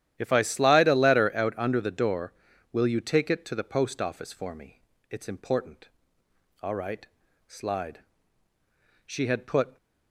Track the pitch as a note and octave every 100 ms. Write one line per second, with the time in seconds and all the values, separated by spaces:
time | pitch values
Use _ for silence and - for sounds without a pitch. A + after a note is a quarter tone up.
0 | _ _ A#2 B2 A2 - C3+ D3+ D#3+ C3+
1 | C3+ B2+ G#2+ A2 A2+ A2 A#2+ B2 G#2 F#2
2 | A#2 F2+ F2 _ _ _ _ A#2 A#2+ A#2
3 | - D#3 D3 E3 - A2 - C3+ B2+ -
4 | F2 - F2 - F#2 D#2+ C#2+ _ _ _
5 | _ A2 - F#2+ - B2+ - F#2 - _
6 | _ _ _ _ _ _ F#2+ G#2 F#2 A2
7 | - _ _ _ _ - G#2 G2 E2+ -
8 | _ _ _ _ _ _ _ _ _ _
9 | - - B2 B2 - D3 B2 _ _ _
10 | _